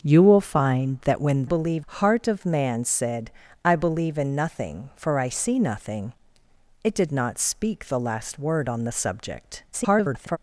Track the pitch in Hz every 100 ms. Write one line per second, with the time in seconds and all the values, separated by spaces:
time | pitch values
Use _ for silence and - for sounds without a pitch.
0 | 147 156 196 202 - 156 135 127 131 131
1 | - - 147 139 131 170 165 165 147 -
2 | 202 226 - 202 180 156 135 117 123 -
3 | 120 120 113 - - - 175 170 170 160
4 | 165 151 139 139 160 - 90 76 135 -
5 | 160 143 127 - - 262 175 104 - 107
6 | 101 - _ _ _ _ _ _ 220 -
7 | 165 139 120 117 - - 220 190 - 127
8 | 120 110 - - 147 160 123 117 117 -
9 | 107 95 - 71 _ - _ - 214 208
10 | 185 123 - 170